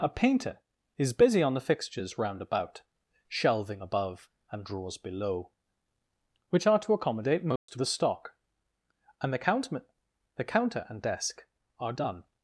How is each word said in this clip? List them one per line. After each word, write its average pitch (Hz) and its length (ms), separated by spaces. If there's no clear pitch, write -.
A 147 60
painter 254 480
is 135 160
busy 226 300
on 135 100
the 131 80
fixtures - 560
round 101 240
about 95 400
(shelving 107 560
above 95 480
and 104 140
drawers 92 340
below), 92 540
which 175 140
are 214 140
to 214 140
accommodate 139 500
most 147 320
of 117 60
the 131 80
stock, - 480
and 131 100
the 127 60
counter 208 480
the 131 80
counter 233 460
and 107 100
desk - 460
are 120 140
done. 95 320